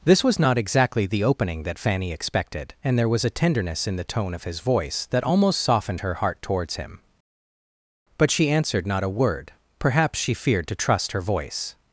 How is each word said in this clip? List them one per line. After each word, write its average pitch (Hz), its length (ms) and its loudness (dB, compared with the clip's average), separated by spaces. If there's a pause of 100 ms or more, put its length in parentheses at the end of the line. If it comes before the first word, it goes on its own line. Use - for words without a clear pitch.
This 185 200 6
was 254 160 2
not 131 180 4
exactly 120 480 2
the 101 180 0
opening 92 400 0
that 82 140 -6
Fanny 95 340 -2
expected, - 640 -4 (100)
and 127 140 2
there 117 120 2
was 113 140 2
a 120 60 0
tenderness 113 580 0
in 95 100 -2
the 90 60 -4
tone 95 300 -4
of 85 120 -10
his 85 140 -6
voice 98 520 -2
that 123 120 0
almost 190 360 2
softened 107 420 0
her 90 160 -4
heart - 260 -2
towards 90 360 -4
him; - 240 -12 (1160)
but 151 140 4
she 156 180 2
answered 147 380 0
not 98 160 0
a 95 60 -2
word, 95 420 -2 (260)
perhaps 147 400 0
she - 160 -2
feared 98 340 0
to 98 80 -6
trust - 360 0
her 98 100 -2
voice. 87 540 -4 (180)